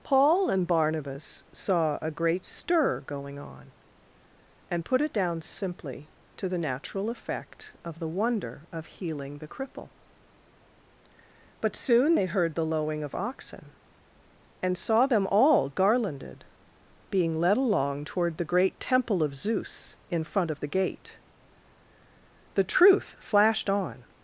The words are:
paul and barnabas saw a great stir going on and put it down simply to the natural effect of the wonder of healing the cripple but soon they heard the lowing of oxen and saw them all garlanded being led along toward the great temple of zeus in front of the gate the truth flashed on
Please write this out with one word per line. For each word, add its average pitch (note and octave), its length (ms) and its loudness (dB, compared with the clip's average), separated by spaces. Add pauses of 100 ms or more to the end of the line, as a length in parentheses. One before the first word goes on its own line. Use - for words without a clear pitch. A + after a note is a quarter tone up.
paul D4+ 460 4
and F#3+ 180 2
barnabas D#3 760 -2 (100)
saw E3 480 0
a D#3+ 100 -4
great E3 340 -2
stir G#3 560 0
going C#3 380 -8
on C3+ 320 -12 (1000)
and E3+ 160 -2
put B3+ 160 2
it D4+ 120 -2
down F3 280 0
simply D#3 720 -8 (260)
to F#3 120 -4
the F3+ 80 -2
natural E3+ 520 -4
effect - 640 -8 (100)
of E3 160 -10
the E3 80 -4
wonder E3 640 -2
of D#3+ 160 -8
healing D3 500 -8
the D3+ 100 -10
cripple - 440 -10 (1700)
but A3 160 -2
soon C4+ 400 4
they G3+ 140 2
heard E3 280 0
the D#3+ 120 0
lowing D#3 360 -2
of C#3+ 120 -8
oxen E3+ 580 -8 (920)
and F#3 160 0
saw A#3 280 4
them G#3+ 220 2
all G#3+ 400 4
garlanded D3+ 760 0 (680)
being E3 300 2
led F3+ 160 4
along D3 480 0
toward E3+ 340 -2
the E3+ 80 -2
great F3+ 360 0
temple A#3+ 420 2
of C#3+ 100 0
zeus - 640 -4 (140)
in E3 160 0
front F3 260 -2
of D3+ 100 -4
the D3 80 -4
gate - 520 -4 (1400)
the G3 80 4
truth G3 560 6
flashed G#3+ 500 2
on D#3 360 -2 (180)